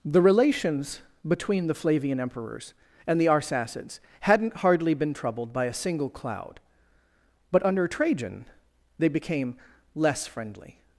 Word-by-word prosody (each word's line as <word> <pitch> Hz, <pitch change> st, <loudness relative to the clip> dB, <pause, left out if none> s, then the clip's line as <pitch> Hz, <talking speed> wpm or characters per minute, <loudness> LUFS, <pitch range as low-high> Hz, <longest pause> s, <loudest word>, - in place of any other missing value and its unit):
The 165 Hz, +4 st, +5 dB
relations 190 Hz, -, +3 dB, 0.3 s
between 175 Hz, +1 st, 0 dB
the 155 Hz, -, -1 dB
Flavian 140 Hz, -5 st, 0 dB
Emperors 125 Hz, -3 st, -8 dB, 0.3 s
and 165 Hz, 0 st, +2 dB
the 165 Hz, -, +4 dB
Arsacids 150 Hz, -6 st, -1 dB, 0.2 s
hadn't 220 Hz, +3 st, +3 dB
hardly 175 Hz, -4 st, +4 dB
been 150 Hz, 0 st, -2 dB
troubled 120 Hz, -4 st, -6 dB
by 130 Hz, -1 st, -1 dB
a 120 Hz, -, -4 dB
single 160 Hz, -5 st, -3 dB
cloud; -, -, -10 dB, 0.9 s
but 185 Hz, +1 st, +4 dB
under 190 Hz, -2 st, +2 dB
Trajan 300 Hz, -, -2 dB, 0.5 s
they 165 Hz, -, +3 dB
became 150 Hz, -5 st, -3 dB, 0.4 s
less 155 Hz, -3 st, +1 dB
friendly. 110 Hz, -3 st, -13 dB
155 Hz, 130 wpm, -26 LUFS, 135-180 Hz, 0.9 s, The